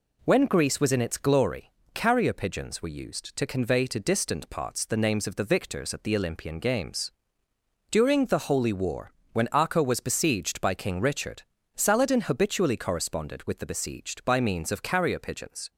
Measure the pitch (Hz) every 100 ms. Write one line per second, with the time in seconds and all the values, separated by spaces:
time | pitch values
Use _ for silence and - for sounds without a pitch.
0 | _ _ - 233 277 185 139 - 139 127
1 | 120 - 139 139 104 64 - _ _ -
2 | 226 247 160 - 98 - 65 - 85 71
3 | 62 - - - 139 131 117 127 131 113
4 | 117 196 - 85 - - 60 - - 110
5 | 110 107 104 92 107 - - 76 67 -
6 | 104 107 87 78 80 80 120 123 65 -
7 | - _ _ _ _ _ _ _ _ 214
8 | 254 285 254 175 - 139 117 95 92 65
9 | 52 _ _ 113 120 143 156 170 131 120
10 | - - 170 104 - - 101 92 104 90
11 | 123 143 - - _ _ _ - - 220
12 | 269 262 175 135 202 - 170 107 - 85
13 | - 82 73 - - 95 - - 92 87
14 | - - - 127 120 87 78 104 - 185
15 | 170 82 - 78 - - -